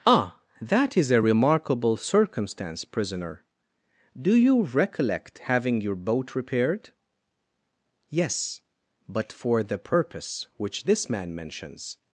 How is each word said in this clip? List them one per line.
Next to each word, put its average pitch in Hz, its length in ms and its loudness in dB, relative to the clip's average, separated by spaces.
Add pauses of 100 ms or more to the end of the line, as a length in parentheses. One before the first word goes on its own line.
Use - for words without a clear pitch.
"Ah! 110 320 4 (200)
that 233 380 0
is 143 140 2
a 120 100 6
remarkable 120 760 2
circumstance, 101 880 -2
prisoner; 92 580 -6 (720)
do 147 180 0
you 240 300 6
recollect 131 760 -2
having 123 420 0
your 101 160 -4
boat 113 380 -4
repaired?" 131 560 -2 (1200)
"Yes; - 520 -4 (480)
but 107 240 -4
for 117 320 0
the 104 160 -4
purpose - 800 -4
which - 260 -6
this 202 260 0
man 90 280 -4
mentions." - 640 -14 (160)